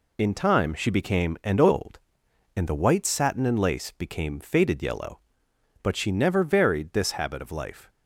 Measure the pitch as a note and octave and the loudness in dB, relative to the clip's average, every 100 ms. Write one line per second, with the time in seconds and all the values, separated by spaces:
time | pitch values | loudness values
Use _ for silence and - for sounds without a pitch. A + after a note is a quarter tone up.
0 | _ - G#2+ G2 F#3+ E3+ D#2 D#2 - G2 | _ -2 0 2 2 2 2 -2 0 0
1 | - F#2+ E2+ E2 G#2 G2 D3+ D2 - - | 0 0 0 -2 0 4 4 4 -6 -20
2 | _ _ _ _ _ - E2 D2 G2 F#3+ | _ _ _ _ _ -4 -2 2 2 2
3 | - - C#3 A2+ B2+ A#2 F#2+ B1+ - _ | 0 -2 -2 0 0 2 0 0 -8 _
4 | F2 - D2+ C#2+ - - E3+ D2 C2+ A#1 | -10 -4 -4 -6 -2 0 2 0 -4 -6
5 | - - _ _ _ _ _ _ G2+ - | -10 -14 _ _ _ _ _ _ -4 -2
6 | G#2+ F#2+ D#3 F#3+ E3 G3 D3 D#2 D#2 G#2+ | -2 0 2 2 2 4 4 2 -2 -2
7 | F#2 - D2+ C#2 C2+ D#2 A1 - - _ | -2 -4 -6 -6 -10 -8 -8 -12 -20 _